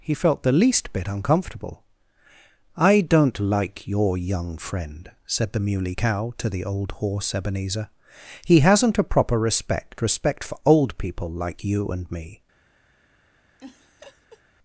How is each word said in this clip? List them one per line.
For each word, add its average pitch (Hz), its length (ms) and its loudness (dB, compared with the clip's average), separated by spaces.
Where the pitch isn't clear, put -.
He 151 140 -2
felt 151 260 0
the 127 100 2
least 214 400 2
bit 92 160 -4
uncomfortable. 101 760 -2
"I 202 260 6
don't 151 380 4
like 101 480 -2
your 98 300 0
young 87 400 -4
friend," 82 540 -8
said - 260 -4
the 104 80 -2
Muley 95 360 -2
Cow 113 420 -2
to 113 140 -4
the 92 160 -4
old 98 260 -6
horse 101 420 -4
Ebenezer. 98 540 -6
"He 170 160 6
hasn't 202 380 6
a 185 60 2
proper 120 360 2
respect - 600 -4
respect - 420 -2
for - 220 -10
old 151 320 4
people 87 320 -6
like 87 340 -8
you 101 240 -2
and 90 240 -6
me." 85 300 -12